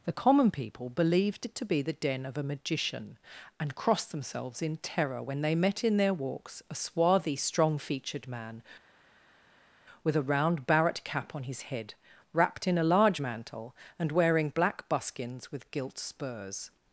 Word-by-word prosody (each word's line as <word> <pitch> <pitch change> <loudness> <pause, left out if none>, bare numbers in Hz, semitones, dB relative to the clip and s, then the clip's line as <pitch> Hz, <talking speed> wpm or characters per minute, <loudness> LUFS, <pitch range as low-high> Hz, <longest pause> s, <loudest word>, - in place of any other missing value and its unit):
The 170 - -5
common 260 -1 +8
people 125 - -7
believed 175 - +2
it 235 -1 -7
to 250 - -4
be 170 -9 +1
the 160 +2 -3
den 130 -3 -2
of 135 +2 -9
a 145 - -2
magician, 145 -5 -3 0.4
and 145 -4 -4
crossed 225 -3 +1
themselves 130 -4 -7
in 160 0 -2
terror 145 -6 -2
when 140 +2 -5
they 155 +1 +2
met 195 +6 +2
in 215 -3 +4
their 195 -1 +4
walks 135 -7 -7
a - - -9
swarthy 170 -3 +3
strong 155 +1 +2
featured 140 -1 -5
man, 115 -2 -10 1.4
with 155 -1 +1
a 155 - +4
round 145 +1 +1
barret 160 +2 +4
cap - - -5
on 140 - -7
his 130 -1 -7
head, 115 -6 -8 0.4
wrapped - - +2
in 180 -1 +3
a 165 - +3
large 185 0 +6
mantle, 115 -2 -7 0.2
and 160 -3 -1
wearing 165 -2 +4
black 170 +7 0
buskins 130 -4 -4
with 140 -4 -10
gilt 135 -3 -6
spurs. 105 -9 -7
150 Hz, 170 wpm, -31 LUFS, 130-170 Hz, 1.4 s, common